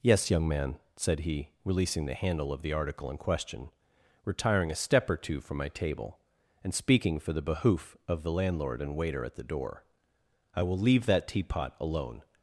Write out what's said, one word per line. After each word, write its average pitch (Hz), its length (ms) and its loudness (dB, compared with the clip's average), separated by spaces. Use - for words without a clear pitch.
"Yes, 117 280 6
young 82 160 4
man," 71 320 0
said 78 260 0
he, 76 300 -4
releasing 90 440 0
the 65 80 -4
handle 78 360 -2
of 69 120 -6
the 76 100 -2
article 73 380 -4
in 73 80 -10
question, - 500 -4
retiring 98 460 2
a 76 100 -4
step - 300 2
or 82 60 0
two 73 240 -6
from - 160 -8
my 71 120 -4
table, 69 480 -6
and 95 100 -4
speaking 101 460 2
for 82 140 -6
the 78 80 -2
behoof 80 540 0
of 80 160 -2
the 82 80 -4
landlord 82 500 -2
and 71 160 -4
waiter 73 280 -2
at 62 100 -10
the 65 80 -10
door, 65 420 -8
"I 87 80 0
will 92 160 0
leave 120 280 4
that 92 200 4
teapot 85 540 -2
alone. 69 420 -4